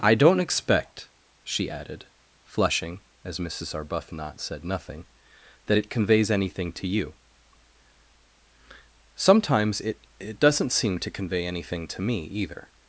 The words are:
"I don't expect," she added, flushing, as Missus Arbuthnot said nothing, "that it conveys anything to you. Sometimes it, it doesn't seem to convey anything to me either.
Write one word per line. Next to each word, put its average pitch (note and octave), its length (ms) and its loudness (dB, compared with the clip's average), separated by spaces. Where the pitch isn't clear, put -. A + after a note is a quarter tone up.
"I A2 140 6
don't D#3+ 240 6
expect," - 680 -2
she - 260 -4
added, - 380 -12
flushing, F2+ 580 -2
as F2+ 160 -8
Missus E2+ 380 -6
Arbuthnot D#2 640 -8
said D2+ 260 -10
nothing, D#2+ 420 -8
"that G#2+ 120 4
it G#2+ 120 0
conveys A2 400 4
anything F#2+ 460 0
to - 120 -6
you. F#2 280 -2
Sometimes B2 680 4
it, - 260 -8
it G#2+ 200 -12
doesn't D3 320 4
seem F#2 280 0
to - 100 -6
convey F2+ 380 -4
anything F2 420 -6
to - 140 -10
me G2 240 -2
either. F2+ 460 -8